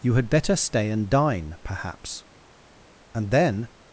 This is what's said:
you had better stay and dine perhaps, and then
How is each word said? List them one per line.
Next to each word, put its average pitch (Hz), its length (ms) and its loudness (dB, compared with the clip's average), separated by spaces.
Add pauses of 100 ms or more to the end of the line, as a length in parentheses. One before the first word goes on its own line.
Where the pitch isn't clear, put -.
you 123 140 2
had 110 160 2
better 156 240 2
stay 107 340 -2
and 107 220 -2
dine 101 520 0
perhaps, - 600 -10 (920)
and 104 160 -4
then 120 380 2 (240)